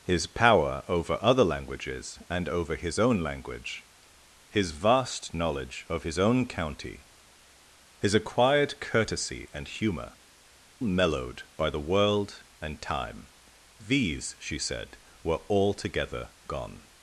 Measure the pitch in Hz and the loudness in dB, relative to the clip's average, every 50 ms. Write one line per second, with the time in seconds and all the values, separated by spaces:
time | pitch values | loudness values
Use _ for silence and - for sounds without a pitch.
0 | _ - 90 82 - - - - 113 117 110 87 73 69 67 71 - - 90 85 | _ 2 0 0 0 -4 0 4 6 8 8 8 6 2 -2 -4 -4 -2 -2 -2
1 | 78 - 80 - 98 113 131 131 113 85 73 69 69 64 67 65 - 69 65 64 | 0 0 -4 2 4 4 6 6 4 4 2 -2 -6 -8 -8 -8 -6 -8 -8 -8
2 | - - - - - - 87 90 87 69 76 87 85 73 80 - - 85 78 98 | -10 -12 -14 -16 -10 -6 -4 -4 -2 -2 -2 -2 -2 -2 -4 -4 -4 -4 0 2
3 | 107 131 120 92 80 73 69 67 64 64 62 60 - - - - - - - - | 2 4 4 2 0 -2 -4 -6 -10 -10 -12 -10 -10 -12 -12 -12 -14 -20 -20 -20
4 | - - - - - - - - - - - 107 98 85 76 73 87 107 123 131 | -20 -20 -20 -20 -20 -20 -20 -20 -20 0 0 2 2 2 -2 2 4 4 6 4
5 | 127 - - - - - - 80 85 82 76 69 65 64 - - - - 85 82 | 4 -2 -8 -10 -10 -8 -2 0 0 0 0 -2 -6 -8 -10 -14 -6 -6 -6 -4
6 | - 87 76 87 95 110 123 127 123 123 - - 85 76 69 - - 64 50 - | -2 -2 0 4 4 4 4 2 0 -2 -4 -6 -6 -6 -6 -8 -10 -12 -12 -14
7 | - - - - - - - - - - - - - - - - - - - - | -18 -20 -20 -20 -20 -20 -20 -20 -20 -20 -20 -20 -20 -20 -20 -20 -20 -20 -8 -2
8 | - 104 107 107 - - - - 120 131 143 147 143 143 - - - - - 113 | 0 2 2 2 2 2 2 4 4 6 6 4 2 0 -2 -10 -8 0 2 2
9 | 107 - 87 - - - 64 60 - - - 76 69 - - - 107 110 90 67 | 2 2 -2 -6 -6 -8 -8 -10 -12 -12 -10 -10 -10 -10 -6 -2 0 0 0 -2
10 | 57 - - - - - - - - - - - - - - - 127 104 90 92 | -8 -12 -16 -20 -20 -20 -20 -20 -20 -20 -20 -20 -20 -20 -10 -4 -2 0 4 4
11 | 90 85 73 65 64 60 62 - - - - - 78 76 73 76 73 78 92 101 | 4 4 2 0 -4 -6 -10 -14 -16 -16 -4 -2 -2 0 0 -2 -2 0 2 4
12 | 101 104 104 104 101 98 - - - - - - 80 78 76 73 - - 80 67 | 4 4 4 2 0 -2 -8 -18 -20 -20 -16 -10 -10 -10 -8 -8 -6 -6 -4 -4
13 | 62 55 55 53 - - - - - - - - - - - - 101 98 131 143 | -4 -6 -10 -14 -18 -20 -20 -20 -20 -20 -20 -20 -20 -20 -20 -20 -4 0 0 2
14 | 123 85 71 64 - - - - - - 80 67 - - 67 58 52 - - - | 2 0 -2 -4 -8 -10 -12 -12 -10 -8 -6 -6 -4 -6 -6 -8 -8 -12 -16 -20
15 | - - - - - 80 80 78 - - 104 101 98 101 98 - - 98 - 80 | -20 -20 -20 -6 -2 -2 -2 -2 0 0 2 4 4 2 0 -2 -6 -4 -2 -2
16 | 71 65 - 60 60 - - - - - 76 67 58 52 50 50 - - - - | -4 -4 -6 -10 -10 -12 -16 -20 -10 -8 -8 -8 -8 -10 -12 -16 -20 -20 -20 -20